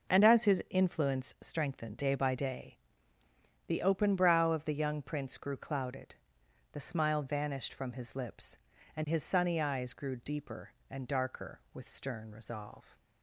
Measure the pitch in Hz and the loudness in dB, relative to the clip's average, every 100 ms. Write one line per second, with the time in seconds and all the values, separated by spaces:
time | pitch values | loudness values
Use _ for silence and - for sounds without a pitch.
0 | _ 185 208 233 208 185 - 185 185 - | _ 6 8 8 6 2 2 2 2 2
1 | 139 131 - - - - 143 - 110 104 | 0 2 -2 -4 -6 -2 -4 -4 -8 -2
2 | 139 135 135 131 135 127 131 - _ _ | 0 2 0 0 -2 -4 -12 -20 _ _
3 | _ _ _ _ _ _ - 160 185 196 | _ _ _ _ _ _ -4 0 2 2
4 | 208 185 180 165 165 160 - 147 151 151 | 2 4 4 6 4 2 -2 0 0 -2
5 | - 151 135 - 143 139 - 143 127 123 | -4 -6 -4 -6 -6 -6 -4 -4 -2 -8
6 | - - _ _ _ _ _ 147 - 170 | -14 -20 _ _ _ _ _ -4 -2 0
7 | 151 151 139 143 147 139 - - 127 127 | 2 0 0 -2 -2 -2 -6 -4 -6 -4
8 | 117 135 123 - - - _ _ - - | -6 -4 -6 -8 -10 -10 _ _ -12 -6
9 | 147 160 - 180 180 165 147 135 127 - | 0 2 4 2 2 0 0 -2 -4 -4
10 | 143 127 135 147 - 107 95 _ _ 135 | -6 -4 -4 -4 -4 -10 -10 _ _ -10
11 | 127 135 127 - 87 - _ 139 - - | -2 -2 -2 -6 -12 -12 _ -14 -6 -4
12 | - 113 110 110 - 110 104 - - - | -4 -6 -10 -12 -8 -8 -8 -14 -20 -20
13 | _ _ | _ _